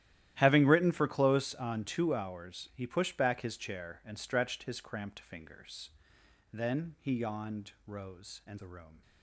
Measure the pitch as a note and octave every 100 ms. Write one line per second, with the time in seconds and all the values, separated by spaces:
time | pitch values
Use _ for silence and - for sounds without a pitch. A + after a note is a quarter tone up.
0 | _ _ _ - C#3 D3 C#3 E3 F3 -
1 | C#3+ - C3+ C3+ - - A#2+ A2 G2+ -
2 | E3+ B2 F#2+ F2+ F2 - - - A#2+ -
3 | F3+ - B2+ A#2+ A#2 - - F#2+ E2+ E2+
4 | - G#2+ - B2+ A#2+ - - A#2+ - A2
5 | G2+ - - E2+ D#2+ - - - - -
6 | _ _ _ _ _ A2 A#2 C3+ E3 D3+
7 | C#3 B2 A2+ G#2+ A2 G#2+ G2+ _ - G#2
8 | G2 F2+ - - - G2+ F#2 F2 D#2+ D#2+
9 | _ _